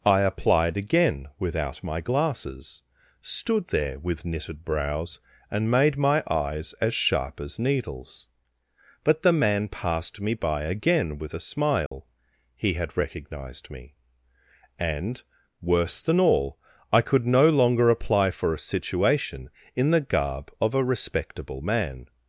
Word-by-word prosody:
I 100 -1 +6
applied 85 -2 +2
again 100 - +2
without - - -3
my 80 +2 -4
glasses, 120 - -2 0.4
stood 220 -6 +1
there 70 -2 -2
with 85 +1 -4
knitted 80 -1 -6
brows, 75 +3 -3 0.3
and 110 +2 0
made 135 +4 +4
my 145 +2 +3
eyes 75 +2 -2
as - - +2
sharp 65 +3 +1
as 70 +7 -6
needles, 120 - -3 0.8
but 155 +1 +3
the 180 -1 +6
man 105 -9 +2
passed 85 -1 -3
me 105 +3 -1
by 75 -9 -2
again 95 - 0
with 75 +1 -7
a 80 - -4
smile; 145 - -1 0.5
he - - 0
had - - -5
recognized 65 -3 -5
me. 60 -1 -13 0.8
And, 85 - -3 0.4
worse 85 0 +1
than 165 +2 +2
all, 70 - +3 0.4
I 115 - +8
could 130 -1 +1
no 130 +6 +7
longer 120 -5 +5
apply 100 -4 +3
for 80 - -1
a - - -3
situation 65 -2 0 0.3
in 130 +4 +2
the 165 -2 +5
garb 70 - -2
of 110 +2 +2
a 135 0 +3
respectable 125 - -2
man. 80 - -2
100 Hz, 140 wpm, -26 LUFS, -, 0.8 s, I